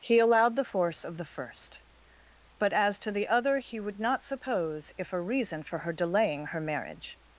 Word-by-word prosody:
He 235 -1 +5
allowed 230 0 +6
the 275 - +1
force 175 -8 0
of 170 - -9
the 175 - -7
first; - - -7 0.8
but 205 -1 +2
as 205 -1 +3
to 215 - -3
the 205 0 -1
other, 275 +4 +3
he 235 -3 -9
would 210 0 -7
not 255 +4 +1
suppose 185 - -2
if 185 0 -7
a 180 - -1
reason 195 -6 0
for 160 +3 -6
her 170 +1 -4
delaying 170 -3 +1
her 165 - -4
marriage. 155 -2 -5
205 Hz, 195 wpm, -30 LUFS, 170-235 Hz, 0.8 s, allowed